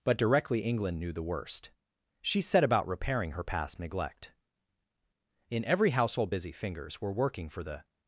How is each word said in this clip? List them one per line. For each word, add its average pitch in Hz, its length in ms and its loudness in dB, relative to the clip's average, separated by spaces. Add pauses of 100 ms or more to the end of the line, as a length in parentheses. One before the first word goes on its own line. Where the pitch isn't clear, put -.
But 120 140 4
directly 120 440 4
England 101 380 0
knew 85 140 -4
the 82 100 -4
worst, - 460 -6 (520)
she - 200 0
set 180 220 6
about 113 240 4
repairing 92 460 -2
her 85 100 -6
past - 360 -4
neglect. 85 520 -6 (1200)
In 117 160 -2
every 185 260 4
household 117 400 2
busy 87 240 -2
fingers 78 480 -8
were 101 120 -2
working 101 360 -2
for 85 140 -8
the 76 220 -10 (220)